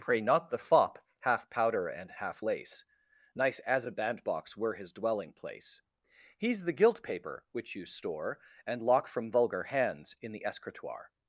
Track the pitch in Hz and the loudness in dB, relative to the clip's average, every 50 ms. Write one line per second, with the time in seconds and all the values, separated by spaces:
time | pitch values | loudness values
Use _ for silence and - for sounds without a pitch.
0 | - - 123 113 107 117 139 170 170 - 123 113 - - 165 147 101 90 - - | 2 2 0 2 4 4 4 4 4 0 -6 -6 4 6 8 8 8 6 0 -12
1 | _ _ _ _ - 131 120 110 - _ - 120 113 113 110 101 90 80 64 82 | _ _ _ _ 2 2 2 2 0 _ 0 2 2 2 2 2 -2 -2 -4 -8
2 | 92 90 - - 104 92 - - 107 110 101 73 - - - - - _ _ _ | -10 -12 -10 -8 -8 -8 -6 -4 -2 -2 -2 -2 -4 -10 -10 -12 -12 _ _ _
3 | _ _ _ _ _ _ _ - 131 135 123 - - 113 127 135 117 123 98 - | _ _ _ _ _ _ _ 0 0 0 0 -2 -2 0 0 0 0 -4 -4 -2
4 | 107 113 120 - _ 107 87 80 - - - 101 110 113 98 92 98 85 _ - | -2 -2 -4 -4 _ -4 -4 -4 -6 -10 -6 -4 -2 -2 -2 -4 -10 -14 _ -4
5 | 101 113 113 104 90 73 - _ - 73 50 - - - - - _ _ _ _ | -2 -2 0 -2 -4 -8 -14 _ -12 -12 -12 -10 -12 -12 -12 -14 _ _ _ _
6 | _ _ _ - - - _ _ 208 240 247 202 180 175 151 127 202 233 220 - | _ _ _ -20 -20 -20 _ _ -2 -2 -2 0 -2 -4 4 6 6 6 6 2
7 | - - 104 87 - 80 67 - _ _ - 120 110 - - 101 87 - - - | -6 -6 -6 -6 -6 -10 -12 -12 _ _ -8 -8 -6 -6 -10 -10 -8 -8 -8 -6
8 | - 98 80 78 80 107 139 _ - - - - - - 120 120 113 120 123 135 | -4 -4 -4 -4 -4 -6 -6 _ -14 -20 -20 -12 -6 -6 -4 0 4 6 6 6
9 | - - - 123 117 113 104 120 120 113 95 92 90 - 131 139 123 104 82 73 | 4 0 -4 -4 -4 2 4 4 4 4 2 -4 -4 -2 0 2 2 2 0 -4
10 | 76 - - _ - 113 107 - - 104 - - - - - - - 71 55 - | -10 -12 -12 _ -10 -10 -10 -6 -6 -6 -6 -6 -8 -10 -10 -8 -10 -10 -10 -10
11 | - - _ _ _ | -12 -18 _ _ _